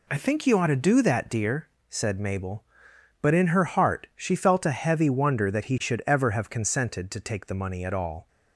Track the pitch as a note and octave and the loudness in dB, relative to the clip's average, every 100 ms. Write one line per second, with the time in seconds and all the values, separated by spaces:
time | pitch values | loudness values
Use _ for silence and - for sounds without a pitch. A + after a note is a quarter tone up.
0 | _ C#3+ - D4+ C4+ G#3 E3+ C3+ D#3+ B3+ | _ -4 -2 0 2 4 4 2 4 4
1 | A3+ A#2+ - A2+ G#2 C#3+ - _ _ - | 4 0 -2 -2 -2 -2 -8 _ _ -4
2 | G#2+ G2 G2+ G2 F#2 G#2 _ _ - - | -2 -2 -4 -4 -6 -10 _ _ -20 -20
3 | _ _ D3 E3+ F3+ F#3 E3 - D3 F2+ | _ _ 2 4 4 2 2 2 2 0
4 | - _ - F3+ G3 F#3 E3+ B2 D#3+ D#3+ | -10 _ -4 2 2 2 0 -2 -2 2
5 | D#3 B2+ C#3+ B2 G2 G#2 - B2+ - A2+ | 2 2 0 2 0 -2 -2 -4 -2 -4
6 | - C#3+ B2+ A2 G#2 A#2+ G#2 C#3 A#2+ - | 0 2 2 0 -4 -4 -2 -2 -4 -4
7 | F#2 G#2+ - G#2 - F#2+ F#2+ F2+ F#2 F#2+ | -8 -10 -8 -8 -6 -6 -4 -6 -4 -4
8 | E2+ D#2+ - _ _ | -4 -8 -16 _ _